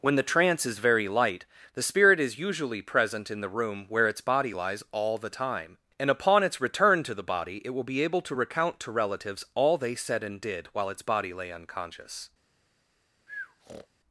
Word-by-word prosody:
When 140 +1 +3
the 135 - +3
trance 170 +2 +4
is 115 -4 -5
very 115 -2 +4
light, 100 -3 +1 0.3
the - - -4
spirit 195 -2 +7
is 135 -4 -2
usually 155 - -4
present 105 +1 0
in 105 -1 -8
the 100 - -5
room 105 -1 -5
where 115 +2 +3
its 110 - -3
body 130 +1 0
lies 95 +2 -5
all 110 +1 -2
the 110 - -8
time, 120 -11 -6 0.2
and 135 0 0
upon 195 +9 +5
its 185 - -1
return 190 -5 +5
to - - -6
the - - -10
body 90 +4 -5
it 125 - -6
will 130 0 -4
be 135 +2 -2
able 175 +3 0
to 145 - -8
recount 165 +5 -1
to 120 - -8
relatives 100 -3 -3
all 150 +7 +4
they 120 0 -4
said 115 -2 -3
and 100 -2 -8
did - - -7
while - - -3
its - - -10
body 90 - -2
lay 90 -1 -9
unconscious. 85 - -11
120 Hz, 195 wpm, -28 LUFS, 105-150 Hz, 0.3 s, spirit